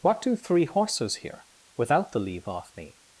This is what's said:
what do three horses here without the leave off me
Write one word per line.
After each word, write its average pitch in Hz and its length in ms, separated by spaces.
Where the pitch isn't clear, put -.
what 214 200
do 254 140
three 175 300
horses 175 520
here - 280
without 151 340
the - 80
leave 92 280
off 90 280
me 80 220